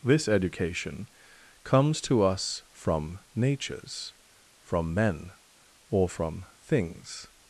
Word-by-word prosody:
This 145 +5 +5
education 95 -4 -1 0.5
comes 145 +4 +5
to 120 -8 +4
us 95 0 +1
from 80 +2 -3 0.2
natures, 135 +5 -2 0.5
from 85 -1 -2
men, 100 -3 0 0.6
or 95 -2 +4
from 85 +1 -5
things. 85 0 -3
95 Hz, 95 wpm, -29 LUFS, 85-125 Hz, 0.6 s, This